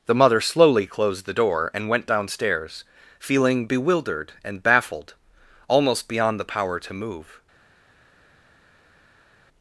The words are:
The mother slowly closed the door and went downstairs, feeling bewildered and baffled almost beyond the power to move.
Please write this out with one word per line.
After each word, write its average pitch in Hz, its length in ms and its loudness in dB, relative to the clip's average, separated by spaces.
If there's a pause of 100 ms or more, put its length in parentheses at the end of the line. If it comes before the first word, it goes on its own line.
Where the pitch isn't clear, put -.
The 117 80 2
mother 123 260 6
slowly 127 460 4
closed 95 380 -4
the 95 80 -8
door 95 400 0
and 107 160 -6
went 117 160 -2
downstairs, 98 800 -4 (360)
feeling 127 480 0
bewildered 127 680 -2 (100)
and 98 200 -12
baffled 117 520 2 (560)
almost 135 380 0
beyond 110 280 0
the 98 60 -8
power 92 380 -4
to - 120 -16
move. 95 480 -12 (2250)